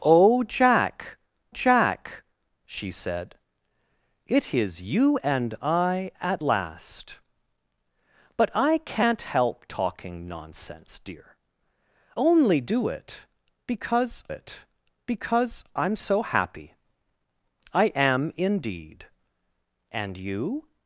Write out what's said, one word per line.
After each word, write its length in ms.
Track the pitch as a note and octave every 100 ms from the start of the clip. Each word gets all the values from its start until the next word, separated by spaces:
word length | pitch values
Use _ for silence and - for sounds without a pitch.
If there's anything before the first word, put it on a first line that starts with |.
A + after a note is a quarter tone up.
"Oh, 420 | D3+ E3 G3 B3
Jack 720 | A3+ - B3+ A3 G2 - - - _ _ _
Jack," 760 | - B3+ B3 C3 - - - _ _ _ _
she 260 | _ - G2
said, 460 | - F#2+ F2 F2+ - _ _ _ _ _ _ _ _ _
"it 260 | C4+ -
is 300 | C3 G2+ E2+
you 360 | F#2 F3 C#4+ D4
and 320 | C#3 C#3 A#2+ A2
I 480 | C#3+ E3+ F3+ F#3 F#3+ _
at 220 | F3+ F#3+
last. 760 | D3 G#2+ E2+ D#2+ - - - - _ _ _ _ _ _ _ _ _ _ _ -
But 140 | A3+
I 240 | F#3+ C#4 D#4+
can't 440 | - - A#3 A3+
help 440 | - C#3+ B2 - -
talking 580 | - F#2 - F#2 F2 F2
nonsense, 720 | E2 D#2 D2+ - D#2 - -
dear. 380 | - D#2+ - _ _ _ _ _ _ _ _
only 460 | - D4 E4+ B3 D3+
do 280 | A#2+ A#3+ C#3+
it 380 | D2 - - - _ _ _ -
because 580 | A#3+ - A#3+ B3 - -
it 380 | D2+ - - _ _ _ _ -
because 580 | A#3 - A#3 A#3+ - - -
I'm 200 | E3 G#3+
so 260 | - G3+
happy. 540 | - A2 F2+ - D2+ _ _ _ _ _ _ _ _ _ -
I 120 | E3 A3
am 440 | C#3+ C#3 B2+ D#3 -
indeed. 680 | F#3+ G3+ A#2+ F2+ D#2 - - _ _ _ _ _ _ _ _
And 260 | A2+ G2+ F#2
you?" 500 | F#2+ G2 D3+ C#4+ _ _